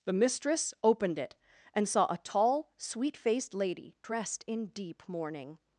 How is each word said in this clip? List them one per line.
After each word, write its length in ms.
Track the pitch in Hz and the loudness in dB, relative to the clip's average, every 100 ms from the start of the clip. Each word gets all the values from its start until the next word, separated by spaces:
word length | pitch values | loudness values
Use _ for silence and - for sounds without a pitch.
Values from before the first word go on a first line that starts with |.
The 80 | - | 0
mistress 600 | 185 247 - 285 311 - - | 2 2 2 0 0 -2 2
opened 360 | 220 226 196 151 | 4 4 2 -2
it, 160 | 131 - _ _ - | -6 -10 _ _ -4
and 140 | 214 208 | 0 2
saw 240 | 220 185 | 4 4
a 60 | 170 | 0
tall, 540 | - 202 226 285 - _ | -2 2 4 2 -4 _
sweet 400 | - 220 285 - | -10 -4 -4 -2
faced 360 | 233 240 - | 0 0 -2
lady 420 | 190 190 175 - _ | -2 -2 -4 -10 _
dressed 420 | - 226 196 - - | -6 -6 -4 -8 -6
in 200 | 226 208 | -6 -6
deep 360 | - 185 - - | -8 -10 -10 -8
mourning. 520 | 170 156 156 135 160 _ | -6 -6 -6 -12 -16 _